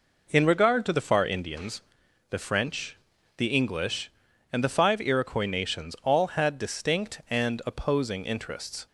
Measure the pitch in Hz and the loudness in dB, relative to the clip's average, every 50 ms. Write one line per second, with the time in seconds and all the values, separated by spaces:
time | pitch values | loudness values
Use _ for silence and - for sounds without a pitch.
0 | _ _ _ _ _ _ - 151 151 160 175 170 208 226 247 247 220 - 175 143 | _ _ _ _ _ _ 4 4 6 6 6 6 4 4 4 2 4 6 6 4
1 | - - 113 101 95 - 92 90 87 85 78 76 87 104 - - _ _ _ _ | 6 6 4 4 4 2 0 -4 -4 -6 -8 -8 -8 -10 -10 -12 _ _ _ _
2 | _ _ _ _ _ _ - 92 - - 107 98 117 151 - - - - - _ | _ _ _ _ _ _ -8 -6 -2 0 2 2 2 0 -4 -8 -10 -10 -14 _
3 | _ _ _ _ _ _ _ - 120 110 135 135 131 110 92 82 85 110 - - | _ _ _ _ _ _ _ -2 0 2 4 2 2 2 0 -2 -2 -2 -4 -6
4 | - - _ _ _ _ _ _ _ _ - 123 127 131 - - 165 196 214 208 | -8 -12 _ _ _ _ _ _ _ _ -2 -2 -2 0 2 4 4 4 2 0
5 | - 131 135 131 127 - - 113 104 98 95 92 92 - - 90 78 82 - - | 0 0 0 0 -2 -2 -2 -2 -2 0 -2 -2 -2 -4 -6 -8 -8 -12 -14 -6
6 | _ 135 139 156 185 170 - 151 151 151 143 131 110 - - - - 151 156 185 | _ 0 2 2 0 0 -2 -2 -2 -2 -2 -4 -8 -8 -8 -6 -2 -2 -2 -2
7 | 208 208 - - - _ 120 120 120 120 117 113 - 123 - - - - 143 143 | -2 -8 -12 -18 -8 _ -2 0 0 -2 -2 -4 -6 -8 -8 -4 -2 -2 0 0
8 | 135 113 98 95 95 - 113 110 - - 67 - - - - - - _ | -2 -4 -6 -8 -6 -6 -6 -6 -6 -10 -10 -10 -10 -12 -12 -14 -14 _